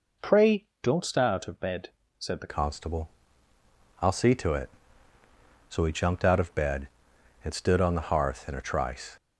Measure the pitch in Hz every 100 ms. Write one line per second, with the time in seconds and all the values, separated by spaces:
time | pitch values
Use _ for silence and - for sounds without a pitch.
0 | _ _ - 208 220 208 _ _ 120 165
1 | - 147 123 95 - 92 95 90 - _
2 | _ _ - 87 - - 73 - 80 80
3 | 80 _ _ _ _ _ _ _ _ _
4 | 92 - 123 127 87 71 65 _ _ _
5 | _ _ _ _ _ _ _ - 80 78
6 | 87 90 95 90 82 - 73 69 67 _
7 | _ _ _ _ 78 - - 90 90 85
8 | 78 80 69 - - 67 - 78 62 -
9 | - - _